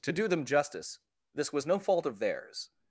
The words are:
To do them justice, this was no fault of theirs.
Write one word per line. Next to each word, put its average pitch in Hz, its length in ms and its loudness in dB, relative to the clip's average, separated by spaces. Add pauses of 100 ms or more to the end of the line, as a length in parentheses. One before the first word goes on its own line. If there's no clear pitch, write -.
To 139 100 0
do 214 140 0
them 170 180 2
justice, 131 540 0 (320)
this 143 220 -4
was 143 140 0
no 185 100 4
fault 185 300 2
of 113 100 -4
theirs. - 540 -4 (180)